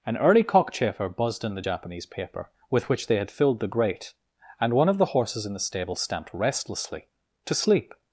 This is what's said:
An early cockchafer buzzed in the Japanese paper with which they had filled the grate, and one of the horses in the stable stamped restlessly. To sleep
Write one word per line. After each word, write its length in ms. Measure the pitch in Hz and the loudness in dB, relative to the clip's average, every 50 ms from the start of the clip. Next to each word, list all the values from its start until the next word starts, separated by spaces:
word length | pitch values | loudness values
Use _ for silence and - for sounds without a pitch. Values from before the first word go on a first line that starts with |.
| _ | _
An 120 | 113 117 | -4 -2
early 260 | - 127 160 208 233 220 | 2 4 6 6 6 4
cockchafer 680 | - - 190 - - - - 127 107 - - 101 92 | 6 4 4 4 4 -2 -2 -2 -2 0 -2 -6 -4
buzzed 340 | 90 - 117 117 107 - - | -2 -2 -2 -2 -2 -4 -6
in 100 | 110 98 | -6 -6
the 80 | 95 | -4
Japanese 460 | 92 98 90 90 - 90 87 87 - | -4 -4 -4 -4 -6 -10 -10 -10 -12
paper 460 | _ - - 92 - - 87 87 _ _ _ _ _ | _ -10 -10 -10 -8 -8 -12 -12 _ _ _ _ _
with 180 | - 120 - - | 0 0 2 0
which 180 | 135 - - | -2 -2 0
they 100 | - 117 | 0 0
had 140 | 101 101 - | 0 0 -4
filled 280 | - - 147 139 123 107 | 0 2 2 2 2 2
the 80 | 110 | -4
grate, 460 | 98 107 113 117 101 92 - - - _ _ _ _ _ _ - - - _ | -2 0 0 0 0 0 -4 -10 -18 _ _ _ _ _ _ -20 -20 -4 _
and 120 | 117 117 120 | 0 2 4
one 160 | 131 156 185 | 4 4 4
of 80 | 196 | 4
the 160 | 196 185 - - | 2 2 2 2
horses 320 | 131 117 - - 113 104 | 0 0 0 -4 -6 -6
in 80 | 104 101 | -6 -6
the 60 | 92 | -6
stable 360 | - - - 95 90 90 90 | -8 -6 -4 -6 -4 -4 -4
stamped 360 | - - - 98 85 80 - - | -6 -4 -4 -6 -6 -6 -10 -6
restlessly. 760 | 87 104 131 135 - - - 98 - - - - 80 - _ _ _ _ _ _ _ _ | -2 -2 -2 -2 -4 -8 -8 -8 -8 -8 -8 -10 -12 -12 _ _ _ _ _ _ _ _
To 80 | - 156 | -4 -4
sleep 380 | - - 214 208 160 - _ - _ _ _ | 0 2 4 2 2 2 _ -20 _ _ _